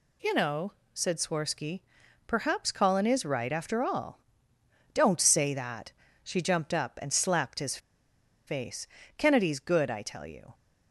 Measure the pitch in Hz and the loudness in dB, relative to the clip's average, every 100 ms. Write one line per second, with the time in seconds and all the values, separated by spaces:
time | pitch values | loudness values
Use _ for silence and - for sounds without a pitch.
0 | _ _ 415 349 160 147 196 _ _ - | _ _ -2 0 0 -2 -6 _ _ -4
1 | 190 165 - 156 156 - 151 185 _ _ | -4 -2 -4 -4 -4 -6 -8 -8 _ _
2 | - _ - 220 294 403 - - 196 190 | -20 _ -4 -2 -2 -2 -4 2 2 4
3 | 214 262 156 131 123 156 - 226 311 165 | 2 0 0 -2 -2 -4 -4 -2 -2 -4
4 | - - _ _ _ _ _ _ _ - | -8 -16 _ _ _ _ _ _ _ 4
5 | 226 175 - 165 143 135 123 113 - _ | 4 6 4 4 2 -2 -6 -8 -12 _
6 | _ _ - 185 165 175 147 165 123 - | _ _ -4 -2 2 0 2 -2 -2 -6
7 | 143 - - 170 135 - 135 - _ _ | -2 0 2 2 0 -4 -6 -8 _ _
8 | _ _ _ _ _ 143 117 - - - | _ _ _ _ _ -6 -6 -10 -14 -18
9 | - - 302 269 180 139 - 175 131 107 | -20 0 4 6 4 0 2 2 2 -2
10 | 104 82 76 69 50 - _ _ _ | -6 -10 -12 -14 -18 -20 _ _ _